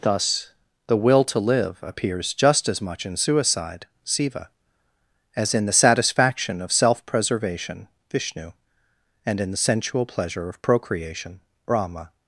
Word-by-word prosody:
Thus 100 Hz, -3 st, 0 dB, 0.4 s
the 115 Hz, -, +3 dB
will 130 Hz, +5 st, +5 dB
to 120 Hz, -, -1 dB
live 115 Hz, -4 st, 0 dB
appears 95 Hz, -2 st, -5 dB
just 145 Hz, +1 st, +4 dB
as -, -, -2 dB
much 90 Hz, -2 st, -8 dB
in 95 Hz, -2 st, -9 dB
suicide 95 Hz, -, 0 dB, 0.2 s
(Siva) 140 Hz, -3 st, -3 dB, 0.8 s
as 110 Hz, 0 st, -1 dB
in 110 Hz, -3 st, 0 dB
the 100 Hz, -, -3 dB
satisfaction 120 Hz, -2 st, +4 dB
of 90 Hz, -, -10 dB
self 120 Hz, -1 st, +4 dB
preservation 105 Hz, -5 st, -3 dB, 0.2 s
(Vishnu) -, -, -6 dB, 0.7 s
and 105 Hz, -2 st, -2 dB
in 100 Hz, -2 st, -4 dB
the 100 Hz, -, -1 dB
sensual 125 Hz, +1 st, 0 dB
pleasure 90 Hz, -5 st, -6 dB
of -, -, -15 dB
procreation 90 Hz, -6 st, -3 dB, 0.2 s
(Brahma). 85 Hz, -8 st, -4 dB
105 Hz, 135 wpm, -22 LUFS, 90-120 Hz, 0.8 s, will